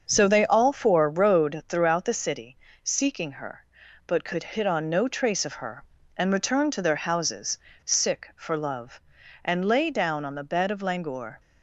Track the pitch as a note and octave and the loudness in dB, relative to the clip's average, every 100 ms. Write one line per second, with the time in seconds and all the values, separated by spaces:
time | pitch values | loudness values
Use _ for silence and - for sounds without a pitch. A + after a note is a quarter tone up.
0 | - - G3 G#3 G#3 A3 B3+ - A3+ E3+ | 2 4 6 6 6 4 4 2 4 4
1 | D3+ D#3+ G#3 F3+ D3+ D#3 - F3 E3+ E3 | 4 4 4 4 2 -2 -4 0 2 2
2 | G#3+ A3+ - C#3+ A#2 _ - _ - - | -2 -4 -4 -6 -10 _ -20 _ -6 -2
3 | C#4 - F#3 - G#2+ - _ _ - - | -2 -4 -10 -8 -14 -14 _ _ -20 -20
4 | - E3+ - E3+ - G#3+ G3+ D#3+ D#3 E3+ | -4 -4 -2 -6 -6 -2 0 0 0 0
5 | C4 - B3 F#3+ D3 - A#2+ - - _ | 0 0 -2 -2 -4 -6 -10 -12 -20 _
6 | _ - F#3 G3 - C4+ D4 C4+ E3+ D3 | _ -4 0 0 0 0 0 0 0 0
7 | F3 E3+ D#3 G2 G#2+ - - - - - | 0 -2 -2 -6 -10 -10 -12 -16 -4 -2
8 | G#3 - - _ - D#3 D3 C3 A#2+ - | 0 -4 -10 _ -6 -4 -2 -6 -10 -20
9 | _ _ - - - F3 F#3+ B3 E4 B3+ | _ _ -20 -10 -4 -2 2 2 2 0
10 | E3+ D3+ C#3+ C#3+ C#3+ E3+ G3 G3+ F#3+ F3+ | -2 -2 -6 -8 -4 -2 0 -2 -4 -4
11 | D#3 C3 A2 - _ _ | -6 -8 -10 -16 _ _